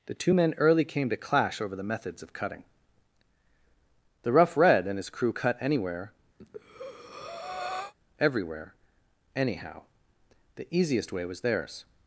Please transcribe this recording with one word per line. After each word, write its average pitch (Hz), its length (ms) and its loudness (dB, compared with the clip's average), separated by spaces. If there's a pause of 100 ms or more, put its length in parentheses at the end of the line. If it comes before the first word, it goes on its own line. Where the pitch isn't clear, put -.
The - 80 -8
two - 180 2
men 170 240 4
early 160 300 6
came 139 240 -2
to 107 60 0
clash 123 440 0
over 98 160 -4
the 95 80 -8
methods 101 380 -6
of 92 100 -16
cutting. - 320 -8 (1600)
The 120 100 0
Rough 170 240 6
Red 139 300 6
and 98 120 -4
his 95 120 -8
crew 117 220 0
cut 123 300 -2
anywhere, 101 520 -2 (2000)
everywhere, 87 560 -4 (600)
anyhow. 85 480 -4 (720)
The - 200 -12
easiest 147 380 0
way 90 120 -4
was 87 160 -10
theirs. 110 440 -2 (220)